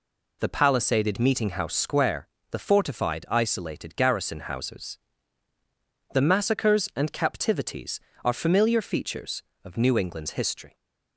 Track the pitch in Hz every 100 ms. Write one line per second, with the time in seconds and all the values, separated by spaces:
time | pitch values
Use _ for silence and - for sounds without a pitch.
0 | _ _ _ _ 110 - 143 127 - 113
1 | 107 98 127 131 107 98 82 - - 143
2 | 123 76 - _ _ 110 - 202 180 123
3 | 87 80 - 117 117 - 85 76 80 -
4 | 127 107 - 78 - 67 - - - -
5 | _ _ _ _ _ _ _ _ _ _
6 | _ 135 147 196 - 220 214 208 - -
7 | 151 - 160 - - 170 - 67 - -
8 | _ _ 120 120 160 185 220 233 - 160
9 | - - - - _ _ 92 98 123 117
10 | 90 82 78 - 117 - - _ _ _
11 | _